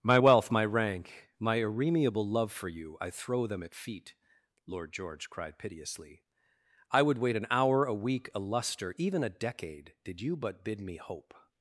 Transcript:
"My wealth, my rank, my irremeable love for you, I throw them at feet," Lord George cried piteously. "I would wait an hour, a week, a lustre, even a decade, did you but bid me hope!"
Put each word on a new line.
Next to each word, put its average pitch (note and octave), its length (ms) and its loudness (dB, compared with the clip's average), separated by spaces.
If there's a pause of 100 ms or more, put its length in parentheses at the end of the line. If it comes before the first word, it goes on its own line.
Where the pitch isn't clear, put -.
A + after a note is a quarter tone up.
"My B2 140 6
wealth, B2+ 340 8
my A2 160 4
rank, G#2 640 -2 (120)
my A2+ 160 2
irremeable A#2 680 2
love A2 280 0
for F#2+ 160 -8
you, D#2+ 320 -12
I F2+ 100 -6
throw B2 360 -4
them F#2+ 180 -6
at E2+ 100 -18
feet," - 400 -14 (500)
Lord E2+ 280 -10
George D#2+ 360 -10
cried D#2 300 -10
piteously. D#2+ 640 -14 (680)
"I C3+ 140 6
would C#3+ 160 2
wait A#2+ 160 2
an G#2+ 160 -2
hour, C3 340 4
a B2 80 -2
week, B2 400 -2
a G#2 60 -2
lustre, G2 580 -4
even F3 280 0
a G#2+ 40 -2
decade, E2+ 760 -8
did F2+ 160 -10
you D#3 160 -4
but G2 260 -8
bid G#2+ 180 -4
me F2+ 160 -8
hope!" - 360 -12 (280)